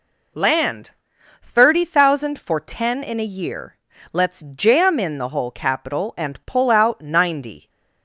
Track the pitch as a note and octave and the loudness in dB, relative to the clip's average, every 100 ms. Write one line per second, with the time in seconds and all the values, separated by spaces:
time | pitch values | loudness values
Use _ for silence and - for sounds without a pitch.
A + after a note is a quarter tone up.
0 | _ _ _ D3 G3+ E4 A#3+ A2 - _ | _ _ _ -2 0 0 -2 -6 -16 _
1 | _ _ _ _ - - C4 E4 E4+ D4 | _ _ _ _ -4 4 6 4 2 4
2 | C#4 C#4 D4 D4 - D#3 - - A#3 B3 | 4 4 -2 -6 -4 -4 -4 -6 -4 -4
3 | - A3+ A3 F#3+ D#3+ F2 B1+ _ _ _ | -6 -6 -6 -6 -6 -6 -12 _ _ _
4 | - E3+ F3+ - D3 C3+ F#3+ C#4 F#4 D4+ | -6 0 0 -2 -12 0 4 4 4 0
5 | F3+ C#3+ B2+ D3 B2 - C#3+ C3 - C#3+ | -4 -4 -4 -4 -6 -2 -2 -2 -4 -4
6 | G#3+ - D3 C3+ - B3+ C4 A3 A3 - | -4 -6 -8 -8 -4 0 2 4 2 -2
7 | D3 E3 F3+ D#3 B2 D#2 _ _ _ _ | -2 0 0 -4 -8 -14 _ _ _ _